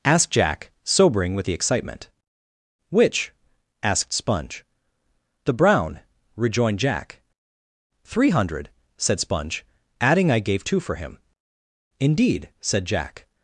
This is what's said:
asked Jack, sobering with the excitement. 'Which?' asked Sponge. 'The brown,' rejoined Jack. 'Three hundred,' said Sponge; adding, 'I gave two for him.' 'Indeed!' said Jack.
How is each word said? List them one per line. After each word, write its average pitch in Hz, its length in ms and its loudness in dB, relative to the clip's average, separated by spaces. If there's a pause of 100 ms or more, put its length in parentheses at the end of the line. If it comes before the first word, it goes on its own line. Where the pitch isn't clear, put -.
asked 156 280 2
Jack, 80 400 0 (120)
sobering 101 520 2
with 98 100 -4
the 92 80 -2
excitement. - 560 -4 (800)
'Which?' - 440 2 (500)
asked 101 300 -2
Sponge. - 520 -4 (800)
'The 139 80 0
brown,' 123 460 2 (360)
rejoined 113 440 0
Jack. 104 420 -4 (800)
'Three 262 260 0
hundred,' 85 400 -2 (280)
said - 220 -2
Sponge; 78 460 -6 (360)
adding, 165 300 4
'I 113 80 2
gave 98 260 -2
two 190 180 -2
for - 140 -6
him.' 76 240 -12 (800)
'Indeed!' 147 500 0 (120)
said 98 240 -2
Jack. 85 400 -4 (180)